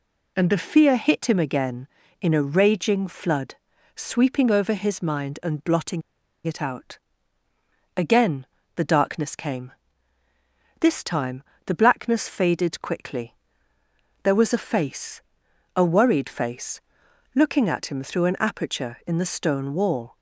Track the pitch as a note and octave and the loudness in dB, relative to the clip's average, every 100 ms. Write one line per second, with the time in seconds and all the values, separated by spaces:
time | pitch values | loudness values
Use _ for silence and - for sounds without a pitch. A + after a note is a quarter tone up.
0 | _ _ _ - F3+ F#3 - D#4 D4+ B3 | _ _ _ 0 0 0 2 4 6 4
1 | - D4+ - G3 D3 C#3+ C3 B2 C3 _ | 0 0 0 0 2 0 -2 -6 -14 _
2 | _ _ F3+ D#3 C#3+ D#3+ G#3 G#3+ - G3 | _ _ 0 2 2 4 4 2 0 -2
3 | F#3+ - F3+ D3 C3 - _ _ _ - | -4 -6 -2 -2 -2 -14 _ _ _ -10
4 | - - C4 C4+ B3 G3+ G3 G3+ G#3 G3 | -4 2 2 4 2 2 0 -2 -2 -2
5 | E3 D3 C#3 D3 F3 D3+ E3 E3 - E3+ | -2 -2 -4 -6 -6 -4 0 0 0 -8
6 | - _ _ _ D#3+ - C#3 B2+ _ - | -10 _ _ _ -8 -4 -6 -6 _ -20
7 | _ _ _ _ _ _ _ _ _ - | _ _ _ _ _ _ _ _ _ -4
8 | E3 A#3 A3+ C#3 - _ _ - D#3+ D3+ | 4 4 4 -2 -8 _ _ -6 2 2
9 | - - C#3+ - D3+ B2+ B2+ _ _ _ | 2 -2 -6 -4 -6 -6 -10 _ _ _
10 | _ _ _ _ _ _ _ _ E4 - | _ _ _ _ _ _ _ _ 0 2
11 | - D#3+ B2+ C3 _ _ - E3 A3 - | -2 -2 -2 -6 _ _ -6 4 4 4
12 | - A#3 - - F3+ E3+ F3 - - E3+ | 0 -2 -2 0 0 2 -2 -4 -6 -8
13 | - B2+ A#2 _ _ _ _ _ _ _ | -6 -8 -8 _ _ _ _ _ _ _
14 | _ _ G3 G3 A3+ A#3+ - G#3+ D3 - | _ _ 0 2 2 0 -2 -2 -2 -6
15 | - - _ _ _ _ _ - F3+ F3 | -10 -12 _ _ _ _ _ 0 2 4
16 | B3 D#3+ C3 - A#2+ B2 - - _ _ | 4 2 -2 -6 -6 -6 -12 -12 _ _
17 | _ _ _ B3+ D4+ D4 G#3 B2+ - C3+ | _ _ _ 0 2 4 2 0 -4 -8
18 | C3+ F3+ F3 - A3 - D3 - B2 A#2+ | -4 0 0 0 -4 -4 -8 -6 -8 -8
19 | - E3+ F3+ - E3+ C#3 C3+ D3+ G3+ C3 | -4 -2 -2 -2 -2 -2 -2 -2 0 -2
20 | A#2 _ | -6 _